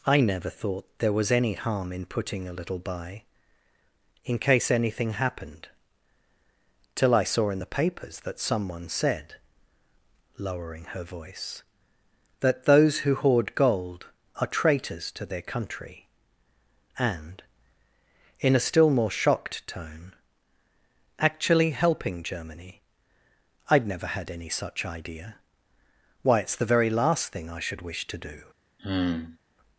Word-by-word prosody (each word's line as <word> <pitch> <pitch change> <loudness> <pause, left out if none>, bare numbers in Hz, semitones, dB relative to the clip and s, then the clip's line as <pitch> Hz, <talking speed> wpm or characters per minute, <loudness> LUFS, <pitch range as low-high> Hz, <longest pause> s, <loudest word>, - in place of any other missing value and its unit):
I 140 +1 +6
never 100 -9 +1
thought 95 -3 -6
there 110 -2 +1
was 105 +1 +1
any 120 -3 +3
harm 95 -2 -4
in 90 -1 -8
putting 105 -4 -5
a 90 - -9
little 90 +1 -6
by, 90 +2 -8 1.0
in 120 -1 -2
case 130 +1 +4
anything 115 -1 0
happened, 130 +3 -4 1.3
till 130 -2 +4
I - - +6
saw 105 -3 +1
in 95 -1 -5
the 90 - -7
papers 170 +5 -3
that - - -8
someone 90 -5 -3
said" - - -1 1.0
(lowering 85 -4 -7
her 90 0 -8
voice) 85 -2 -10 0.7
"that 130 -1 +2
those 145 +1 +7
who 140 -1 +2
hoard 120 -6 +3
gold 90 -10 +1 0.3
are - - 0
traitors - - +1
to - - -9
their - - -7
country, - - -8 0.9
and" 95 -8 -3 1.0
(in 130 0 +4
a 125 - +4
still 160 +2 +6
more 115 -6 +2
shocked - - 0
tone) 85 +3 -12 1.0
"actually 160 +1 +4
helping 145 - 0
Germany! 85 +3 -10 0.8
I'd 140 -8 +5
never 95 -3 -5
had - - -5
any 85 -1 -10
such - - -3
idea! 85 +5 -11 0.8
Why, - - +6
it's - - -2
the 120 -1 -2
very 120 -1 +6
last 140 +8 +1
thing 85 0 -9
I 85 - -9
should 85 - -4
wish 85 -2 -6
to - - -7
do! - - -13
105 Hz, 130 wpm, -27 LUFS, 90-125 Hz, 1.3 s, those